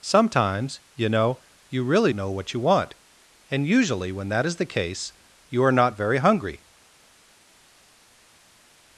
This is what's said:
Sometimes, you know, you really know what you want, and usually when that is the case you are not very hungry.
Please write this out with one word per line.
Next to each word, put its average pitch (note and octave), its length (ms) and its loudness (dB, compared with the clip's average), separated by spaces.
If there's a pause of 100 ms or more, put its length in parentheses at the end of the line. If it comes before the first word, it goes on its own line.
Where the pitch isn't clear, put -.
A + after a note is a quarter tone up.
Sometimes, B2+ 800 0 (140)
you A2+ 140 0
know, A2+ 300 2 (300)
you B2+ 140 -4
really E3+ 300 2
know G2 180 -6
what F#2+ 220 -8
you A#2+ 60 -4
want, C#3+ 340 0 (560)
and C#3+ 160 -2
usually D3 460 0
when F#2+ 180 -8
that A2+ 160 0
is E3+ 100 -4
the F3 100 -4
case F2+ 460 -6 (380)
you A#2+ 120 0
are C3 100 4
not B2 240 2
very G#2 220 -2
hungry. C3+ 460 0 (2250)